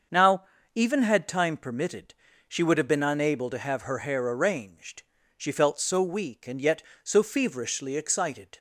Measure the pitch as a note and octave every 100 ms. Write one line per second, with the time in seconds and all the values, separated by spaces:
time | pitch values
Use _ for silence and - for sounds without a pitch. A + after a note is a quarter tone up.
0 | _ F3 F#3+ F#3+ _ _ _ A3+ A#3 C#4+
1 | A3+ G#3 D#3 F3+ E3+ D#3 C3 A#2+ F3 G2
2 | - _ _ _ _ - E3+ D#3+ C#3 D3
3 | D3 D3 D3+ D3 B2 B2 C#3+ C3 - C3+
4 | C#3+ C3+ B2 B2 F#3 E3 G2 E2+ - -
5 | _ _ _ _ D#3 C3+ D3 - - F#3
6 | F#3 G3 E3 G#2+ B2 C3 C#3+ D#3 - -
7 | - G3+ G#3 C#4 B3 C3 A#2 - C3+ C#3+
8 | D3+ - E3+ A#2 G2 -